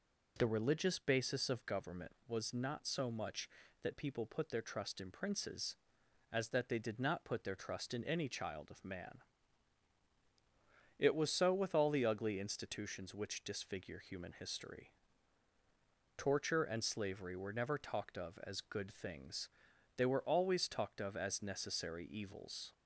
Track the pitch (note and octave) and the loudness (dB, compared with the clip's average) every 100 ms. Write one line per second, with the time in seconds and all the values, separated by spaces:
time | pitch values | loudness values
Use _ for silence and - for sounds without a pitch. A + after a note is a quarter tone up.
0 | _ _ _ - A#2+ A2 A#2 D#3 F#3 F3 | _ _ _ 2 4 4 4 4 2 0
1 | - C3 A#2+ C#3 - B2 - G2 F2 F2+ | 2 2 2 -2 0 -2 0 -2 -2 -8
2 | E2 - - A#2 G#2+ B2 C3 C#3+ - - | -8 -12 -2 -2 0 -2 -2 -4 -4 0
3 | B2+ A2+ G2+ - - - - _ - - | 0 0 -2 -4 -8 -12 -20 _ -4 -2
4 | D3 B2+ A2 - D3+ A#2 - A2 G2+ - | -2 -2 -2 -2 0 -2 -2 -4 -4 -4
5 | F#2+ - G3+ G3+ - F#2+ - - _ _ | -8 -4 0 0 -2 -4 -4 -6 _ _
6 | _ _ _ A2+ A2 C3 - A#2 A#2 A2 | _ _ _ -2 2 0 2 0 0 0
7 | C3+ E3+ - A2+ - F#2+ - F#2 - A#2+ | 0 0 -2 -4 -2 -4 -4 -4 -2 -2
8 | A2+ E3 C#3+ - F2 D2+ D2+ - F#2 F#2 | 0 0 0 -2 -4 -4 -10 -12 -6 -6
9 | - - - _ _ _ _ _ _ _ | -6 -12 -20 _ _ _ _ _ _ _
10 | _ _ _ _ _ _ _ - - - | _ _ _ _ _ _ _ -20 -20 6
11 | D3 D#3 D3+ - F#3 F#3+ F#3+ D#3+ D3 D3 | 6 6 2 6 6 6 4 6 6 6
12 | A#2 G#2+ A2 G2 G2+ - - - G#2 - | 4 4 0 0 -2 -4 -6 -4 -4 -6
13 | F#2+ G2 G#2+ - - G2+ - F#2+ - D#2+ | -8 -4 -4 -4 -4 -6 -4 -6 -4 -10
14 | - F#2 F2+ - - - - - - _ | -8 -6 -6 -8 -8 -6 -8 -12 -14 _
15 | _ _ _ _ _ _ _ _ _ _ | _ _ _ _ _ _ _ _ _ _
16 | _ - C#3+ C#3+ - D#3+ D#3 A2+ - - | _ -2 4 4 4 2 2 0 0 0
17 | G2+ F#2 F2+ F#2 G2 A2 A#2+ D3 - G#2 | -2 -2 -6 -4 -4 -2 0 -2 0 -4
18 | - G2+ E2+ - - F#2+ - G#2+ G2 - | -2 -6 -6 -6 -6 -8 -4 -4 -4 -6
19 | G2 D#2 C2+ - - _ - _ _ - | -8 -8 -8 -6 -6 _ -20 _ _ 2
20 | B2+ C3+ - E3 F#3 F3+ - - G#2 - | 4 4 4 4 6 2 2 0 -2 0
21 | G2+ G2 G2 - G2+ F#2+ G2+ - E2 E2+ | -2 0 0 0 -2 -4 -2 -2 -2 -4
22 | E2+ G2+ G2 E2+ G1+ - - _ | -6 -6 -6 -8 -10 -10 -10 _